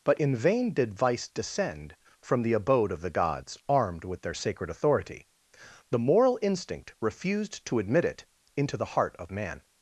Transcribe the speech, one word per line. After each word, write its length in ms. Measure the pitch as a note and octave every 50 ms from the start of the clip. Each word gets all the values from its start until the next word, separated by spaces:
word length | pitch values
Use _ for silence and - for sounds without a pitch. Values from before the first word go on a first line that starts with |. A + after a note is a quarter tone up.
| _
But 140 | - C#3+
in 180 | - D3+ C#3 C3+
vain 400 | A2+ A#2 E3+ G#3+ B3 B3+ A#3 D#3
did 200 | C#3+ B2+ A2+ G2
vice 340 | - B2+ B2+ A#2+ A#2 -
descend 720 | - _ - - - - - G3 C#3+ E2 D2 D2+ D2+ - _ _ _ _ _
from 220 | - - C#3 B2 A2+
the 100 | A2+ A2+
abode 400 | G#2+ F#2+ C3 C3+ B2 G#2+ F#2+ F2+
of 80 | D#2
the 80 | E2+ F#2
gods 480 | D#2+ G2+ F2 E2 D2 C2+ C2+ - - - _
armed 380 | - C#3+ C3+ A#2 F#2 F2 E2 -
with 160 | F#2 F2+ -
their 120 | - F2
sacred 380 | E2 - - A2 G2+ - F#2 D#2+
authority; 560 | E2 - - D3+ C#3 G#2 - - - - - _ _ _ _ _ _ - - - - - _ _
the 80 | B2+ A#2+
moral 400 | A#2 C3 D#3+ G#3+ B3+ B3+ B3 -
instinct 540 | G#3 G3+ G3 F3 - - F2+ C#2 - - - _
refused 680 | A2+ A2 - - - F3+ G3+ G#3 G#3+ G3+ - - _
to 140 | - - A2+
admit 240 | G2+ G2 B2 E3+ F3
it 200 | E2 - - - _ _ _ _ _ _
into 200 | - C#3+ C#3 -
the 180 | A2 A2 - -
heart 220 | C#3+ A2 E2 -
of 160 | - - E2+
man. 300 | F#2+ G2+ G#2+ F2 - - _ _ _ _